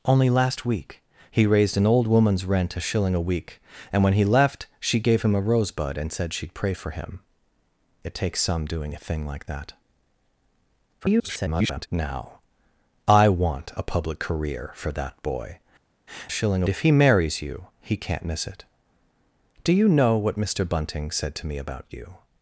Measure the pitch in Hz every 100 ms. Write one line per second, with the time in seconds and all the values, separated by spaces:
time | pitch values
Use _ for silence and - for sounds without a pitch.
0 | - 135 131 123 127 - 120 104 - -
1 | _ _ _ - 107 104 104 101 104 123
2 | 110 113 107 95 92 95 90 - - 113
3 | 98 90 85 87 - - _ - - 101
4 | 98 98 101 123 139 - - _ - 117
5 | 113 113 107 101 101 117 101 - 71 71
6 | 78 - 85 - 87 - 101 92 85 80
7 | - 90 _ _ _ _ _ _ _ _
8 | 87 - 92 - - 82 76 82 76 -
9 | - 80 73 71 - 71 71 _ _ _
10 | _ _ _ _ _ _ _ _ _ _
11 | 196 220 - - 90 80 107 - - 87
12 | 73 65 - - _ _ _ _ _ _
13 | - 104 107 87 87 71 - - - 90
14 | 80 78 - 80 76 64 - - 80 71
15 | 67 _ 71 65 53 - _ _ _ _
16 | _ - - - 110 95 92 95 160 143
17 | 143 104 80 - 71 60 - _ - 110
18 | - 85 85 80 - - - _ _ _
19 | _ _ _ _ _ _ - 185 220 151
20 | 123 113 104 104 101 - 90 82 78 78
21 | 76 - 73 - 78 71 65 65 - 62
22 | 58 92 _ _